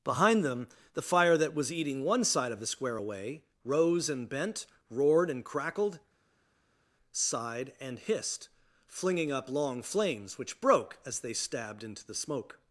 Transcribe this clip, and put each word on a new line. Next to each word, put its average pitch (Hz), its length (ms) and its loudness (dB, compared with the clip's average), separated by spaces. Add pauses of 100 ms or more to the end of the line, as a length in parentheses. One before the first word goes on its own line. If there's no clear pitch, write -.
Behind 190 400 4
them 123 240 -2 (260)
the 160 80 -4
fire 175 360 6
that 151 160 2
was 147 180 -2
eating 147 320 -4
one 220 200 2
side 131 280 2
of 110 80 -6
the 113 80 -6
square 120 300 -2
away 104 480 -6 (200)
rose 165 440 4
and 127 220 -4
bent, 180 360 -4 (240)
roared 151 400 4
and 127 140 -6
crackled, 165 560 -4 (1120)
sighed 120 680 -4
and 127 180 -8
hissed, - 500 -4 (380)
flinging 170 460 0
up 135 160 -2
long 131 340 0
flames 135 560 -2
which - 220 -10
broke 233 440 2
as 127 160 -8
they 117 120 -8
stabbed 107 500 -6
into 107 240 -12
the 104 80 -12
smoke. - 440 -6 (120)